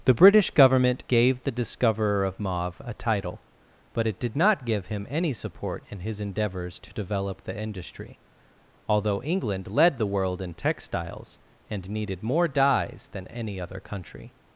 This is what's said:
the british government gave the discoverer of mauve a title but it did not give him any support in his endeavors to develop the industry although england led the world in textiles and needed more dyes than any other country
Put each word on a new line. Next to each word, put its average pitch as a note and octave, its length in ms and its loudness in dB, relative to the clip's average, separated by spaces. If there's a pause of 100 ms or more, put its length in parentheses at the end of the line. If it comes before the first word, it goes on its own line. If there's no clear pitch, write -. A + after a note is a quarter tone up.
the B2+ 100 6
british G3 340 8
government B2+ 580 4
gave B2 360 4
the C3+ 80 -2
discoverer G#2+ 720 2
of F#2+ 140 -2
mauve F2+ 440 -2
a B2 100 -8
title G2+ 500 -4 (500)
but A2+ 140 0
it G#2+ 120 -4
did A2+ 160 -4
not E3 300 0
give G#2+ 220 -2
him G2+ 240 -4
any D#3+ 200 -2
support G2 580 -6
in G2 100 -10
his G2+ 200 -6
endeavors F#2+ 600 -4
to - 140 -18
develop G2 500 -4
the G2+ 120 -8
industry G2+ 640 -10 (720)
although G#2 320 2
england A#2 460 -2
led C#3 320 2
the A2 80 2
world F#2+ 340 0
in F2 140 -6
textiles - 800 -6 (320)
and F#2+ 180 -6
needed G2 360 -4
more D3+ 240 2
dyes C3 640 0
than F#2+ 160 -8
any A2 320 -6
other - 200 -6
country - 540 -10 (220)